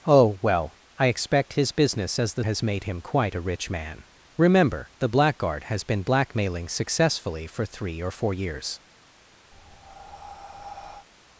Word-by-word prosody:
"Oh, 125 - +7
well. - - 0 0.2
I 130 - +4
expect 140 +3 +1
his 140 -5 +2
business 120 - +1
as 115 -6 0
The 125 - -2
Has 110 0 -2
made 100 -4 -2
him 90 -5 -6
quite - - -1
a 90 - -4
rich 90 +2 -5
man. 80 -5 -8 0.3
Remember, 180 +2 +5
the 130 - 0
blackguard 125 - +1
has 105 -3 -4
been 105 -5 -2
blackmailing 105 -9 0
successfully 100 - 0
for - - -5
three 80 0 -8
or 90 +1 -4
four 105 0 -2
years. 90 -4 -6
105 Hz, 140 wpm, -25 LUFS, 90-130 Hz, 0.3 s, Oh